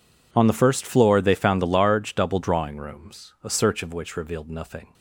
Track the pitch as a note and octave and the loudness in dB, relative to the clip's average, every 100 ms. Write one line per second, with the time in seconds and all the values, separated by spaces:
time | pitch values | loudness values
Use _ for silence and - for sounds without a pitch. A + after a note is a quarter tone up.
0 | _ _ _ A#2 A2+ G#2+ C3 C3+ - C3 | _ _ _ 2 2 4 2 2 -2 4
1 | G#2+ G2+ F#2+ F#2 G#2 F#2 F2+ F#2 G2+ G#2+ | 6 4 4 2 2 2 2 2 2 0
2 | G#2 - F2+ F#2 F#2 E2+ D2 D2 D2 D2 | -2 -4 -2 -2 0 -2 -2 -10 -14 -16
3 | D#2+ - - _ A2 - A2 - F2 E2+ | -20 -20 -20 _ -8 0 0 -2 -8 -10
4 | D#2 - D#2+ E2 D2+ D#2+ D#2 E2 - _ | -10 -10 -10 -10 -10 -12 -12 -16 -18 _